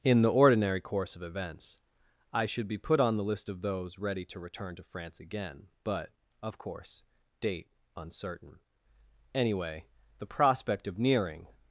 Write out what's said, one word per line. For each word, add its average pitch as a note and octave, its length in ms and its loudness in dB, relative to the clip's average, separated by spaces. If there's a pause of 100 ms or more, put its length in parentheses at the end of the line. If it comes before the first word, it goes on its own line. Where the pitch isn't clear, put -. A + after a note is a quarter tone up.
In B2 200 8
the A2+ 80 6
ordinary G#2+ 500 6
course F#2+ 340 -4
of F2 60 -12
events F2 580 -8 (540)
I A2+ 140 0
should A2 200 -4
be G#2 120 -4
put D#3 200 2
on A2+ 180 4
the G#2 60 0
list G#2 260 -4
of F#2 120 -8
those F#2 380 -4
ready F#2+ 260 -4
to - 140 -12
return F2+ 380 -8
to F2+ 60 -16
France E2+ 360 -12
again, F2+ 480 -8 (160)
but, F2+ 280 -4 (300)
of A2 160 -8
course, - 460 -12 (360)
date F#2+ 280 -4 (280)
uncertain. E2 640 -10 (760)
Anyway, F#2+ 500 0 (320)
the - 80 -10
prospect C3 600 0
of F#2 100 -6
nearing G2+ 480 0 (240)